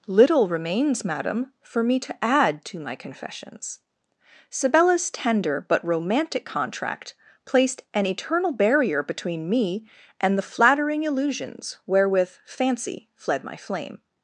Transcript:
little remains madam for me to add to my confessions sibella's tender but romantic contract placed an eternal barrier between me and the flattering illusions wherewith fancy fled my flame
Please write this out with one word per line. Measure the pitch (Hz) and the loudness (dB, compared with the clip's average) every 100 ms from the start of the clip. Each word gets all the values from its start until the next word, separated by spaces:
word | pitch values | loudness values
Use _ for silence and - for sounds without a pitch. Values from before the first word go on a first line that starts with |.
| - | 2
little | 196 277 320 190 | 6 8 6 2
remains | 165 165 202 302 254 | 0 -2 0 0 0
madam | 185 147 - 214 262 _ | -2 -4 -2 -4 -6 _
for | - 233 | -6 -2
me | 233 254 | 0 0
to | - - | -2 -4
add | 226 285 190 151 | 0 2 2 0
to | - 175 | -10 -10
my | 143 | -10
confessions | 131 139 135 - - - - - - _ _ _ _ _ - _ | -10 -12 -12 -12 -12 -16 -16 -16 -16 _ _ _ _ _ -20 _
sibella's | - 269 302 359 349 - | -2 2 4 6 4 -2
tender | - 247 220 165 147 - | -4 0 0 0 -4 0
but | 170 | 0
romantic | 170 165 170 240 330 254 | 2 -2 0 -2 -2 -6
contract | - - 131 - 123 - - _ _ _ - | -6 -4 -4 -6 -8 -8 -12 _ _ _ 0
placed | 254 262 - _ | 2 2 -2 _
an | 214 196 | -2 -2
eternal | 190 - 330 359 | -4 -2 -2 -2
barrier | 233 202 294 233 147 | 2 2 4 2 -2
between | 147 160 185 165 160 | -4 -6 -6 -6 -2
me | 247 190 196 220 - - _ | 0 0 -4 -10 -20 -20 _
and | 190 196 | 0 0
the | |
flattering | - - 233 285 294 302 | -2 4 4 6 0 -2
illusions | 311 269 285 240 - - - - - | -2 -2 -2 -4 -8 -12 -16 -14 0
wherewith | 190 196 190 180 - - | 2 4 2 0 -6 -20
fancy | - 262 240 - - _ _ | -2 -2 0 -6 -10 _ _
fled | - 139 | -4 -4
my | - - | -4 -14
flame | - 185 - - _ _ | -8 -8 -8 -16 _ _